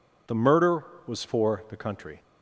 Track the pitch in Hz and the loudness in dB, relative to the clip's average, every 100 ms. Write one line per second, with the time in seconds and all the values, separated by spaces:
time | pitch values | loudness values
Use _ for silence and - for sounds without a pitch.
0 | _ _ _ 113 123 160 175 165 - - | _ _ _ 2 4 4 4 0 -8 -20
1 | - 113 - 120 110 104 - 107 110 101 | -12 -12 -6 0 0 -2 -10 -10 -10 -10
2 | 80 76 _ _ | -14 -18 _ _